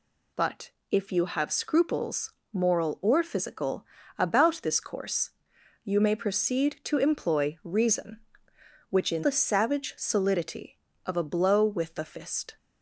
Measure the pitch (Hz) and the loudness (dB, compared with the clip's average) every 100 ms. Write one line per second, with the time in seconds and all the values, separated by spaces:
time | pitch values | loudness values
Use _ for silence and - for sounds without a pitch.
0 | _ _ _ - - - - _ _ 190 | _ _ _ -2 -2 -4 -18 _ _ 0
1 | 190 180 165 165 151 - - 320 339 147 | 2 0 0 -2 -4 -4 2 2 2 0
2 | - - - _ _ 185 180 170 160 - | -2 -6 -8 _ _ 0 2 2 0 0
3 | 202 302 330 190 - - 135 - _ - | 2 2 2 -4 -4 -4 -4 -4 _ -20
4 | - - 175 226 330 330 160 - - - | -20 -4 0 4 4 2 -2 -4 -6 -10
5 | - - - _ _ _ _ _ - 202 | -6 -6 -6 _ _ _ _ _ 0 2
6 | 208 214 214 - - 254 285 - - 294 | 4 2 -2 -2 -2 0 0 -2 -2 2
7 | 294 302 - 156 143 160 170 196 233 - | 2 2 0 2 0 -4 -2 0 2 0
8 | - 220 _ _ _ _ - - _ 190 | -6 -18 _ _ _ _ -20 -20 _ 0
9 | - 165 277 269 - 202 233 285 277 - | 0 0 0 0 0 2 2 -2 -4 -10
10 | - 208 190 190 160 - - _ _ _ | -2 0 2 0 -2 -10 -14 _ _ _
11 | - 175 156 170 185 208 214 202 160 - | -4 -4 -2 0 4 4 2 0 -4 -6
12 | 156 - 160 - - - _ _ | -8 -10 -10 -10 -10 -18 _ _